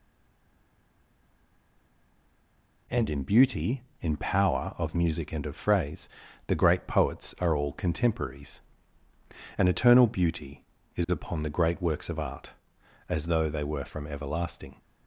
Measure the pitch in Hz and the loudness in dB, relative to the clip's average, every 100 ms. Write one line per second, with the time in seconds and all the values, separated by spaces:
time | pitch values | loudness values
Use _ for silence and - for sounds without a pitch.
0 | _ _ _ _ _ _ _ _ _ _ | _ _ _ _ _ _ _ _ _ _
1 | _ _ _ _ _ _ _ _ _ _ | _ _ _ _ _ _ _ _ _ _
2 | _ _ _ _ _ _ _ _ _ 120 | _ _ _ _ _ _ _ _ _ 0
3 | 107 73 67 107 131 82 82 131 - _ | 0 -2 2 4 4 2 -2 -4 -8 _
4 | 82 76 - 95 98 67 80 - 80 85 | -2 -2 0 2 2 0 -4 -4 -2 2
5 | 85 80 78 80 73 73 - 101 73 87 | 0 0 -4 -4 -6 -4 0 2 0 -8
6 | - - - - - 85 87 90 - 101 | -12 -16 -20 -20 -4 2 4 2 2 2
7 | 76 80 - - 87 76 73 - 92 82 | 2 0 -8 -2 0 0 -2 -2 -2 0
8 | 120 110 69 67 73 - _ _ _ _ | 0 0 -8 -8 -14 -16 _ _ _ _
9 | _ _ _ - - - 92 87 120 123 | _ _ _ -20 -12 2 2 4 6 8
10 | 120 - 87 - 69 71 _ _ _ - | 6 4 0 0 -12 -16 _ _ _ -4
11 | 82 85 - 80 76 73 82 85 87 76 | -2 -2 -2 -4 -4 0 0 2 -2 -2
12 | - 78 71 69 - - _ _ _ _ | -4 -4 -6 -8 -14 -20 _ _ _ _
13 | - 82 80 82 78 76 73 73 71 78 | -4 -4 0 2 2 -2 -4 -4 -6 -8
14 | 73 73 71 80 85 - 67 - _ _ | -8 -6 -4 -2 -4 -6 -12 -14 _ _